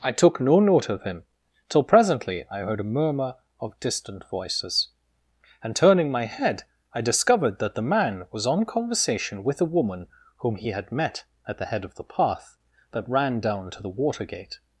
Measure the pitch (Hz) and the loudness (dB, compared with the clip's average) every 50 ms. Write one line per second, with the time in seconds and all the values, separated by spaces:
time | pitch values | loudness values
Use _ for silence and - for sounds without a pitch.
0 | - 131 117 - - 175 - - 127 131 151 196 208 202 185 143 - - 104 95 | -2 -4 2 6 6 6 6 4 2 4 6 6 6 6 4 4 2 0 -6 -6
1 | - 98 90 85 - _ _ _ _ _ _ _ _ _ - 151 - - - 226 | -6 -8 -8 -8 -14 _ _ _ _ _ _ _ _ _ 2 2 4 8 8 8
2 | 226 196 151 117 - - 92 85 - _ 98 101 95 98 110 107 101 104 113 139 | 8 6 0 -2 -2 -6 -8 -8 -8 _ -10 -8 -4 -4 -4 -4 -4 -4 -2 0
3 | 156 156 147 139 135 131 127 _ _ _ _ _ 113 107 - _ - 127 - - | 0 0 -2 -2 -4 -6 -8 _ _ _ _ _ -12 -12 -12 _ -6 -4 -4 -4
4 | - - 98 92 - _ - 92 92 92 - - - 90 - - - - _ _ | -8 -12 -16 -16 -12 _ -8 -8 -6 -6 -8 -8 -6 -4 -4 -4 -4 -6 _ _
5 | _ _ _ _ _ _ _ _ _ _ _ _ - 113 113 - 156 190 196 180 | _ _ _ _ _ _ _ _ _ _ _ _ -8 -6 0 6 6 8 8 6
6 | 160 143 131 120 117 110 - - 277 185 110 - - _ _ _ _ _ - 120 | 4 0 0 -2 -4 -6 -6 -2 -2 -2 -2 -2 -10 _ _ _ _ _ -8 -4
7 | 117 120 117 - - - 247 214 151 113 95 _ 110 104 - 110 110 135 190 220 | -2 0 0 0 4 4 4 4 4 -2 0 _ -6 -4 -4 -4 -2 0 0 0
8 | 185 120 98 92 90 _ - 110 104 123 151 190 226 - - 233 233 233 233 - | 0 -2 -4 -8 -12 _ -10 -4 -2 0 0 0 0 -2 -2 -6 -4 -2 -2 0
9 | - - 117 101 - - 107 98 98 127 143 - 175 160 165 175 135 101 92 90 | 0 0 0 -2 -4 -6 -8 -4 -4 -4 0 0 -2 2 2 2 2 2 -2 -6
10 | 87 _ _ _ _ _ _ _ - 120 107 92 110 117 95 101 101 - 117 139 | -12 _ _ _ _ _ _ _ -4 -4 -4 -2 -4 -4 -4 -4 -6 -4 -4 -2
11 | 160 135 - - - _ _ _ _ - 104 - 95 - 113 104 95 87 _ - | -2 -2 -4 -10 -16 _ _ _ _ -10 -8 -8 -6 -4 -4 -6 -6 -8 _ -16
12 | - _ - - 165 120 92 - - - _ _ _ _ _ _ _ _ - 113 | -16 _ 0 0 0 0 0 -4 -10 -20 _ _ _ _ _ _ _ _ -8 -8
13 | 107 120 127 135 143 135 123 113 101 110 104 98 92 92 - - 98 95 92 107 | -6 0 0 0 0 0 -2 0 -2 -2 -2 -2 -8 -12 -14 -10 -10 -10 -4 -2
14 | 139 151 - - 104 - - 90 95 _ - - _ _ _ _ | -2 -2 -2 -4 -8 -10 -10 -14 -14 _ -20 -20 _ _ _ _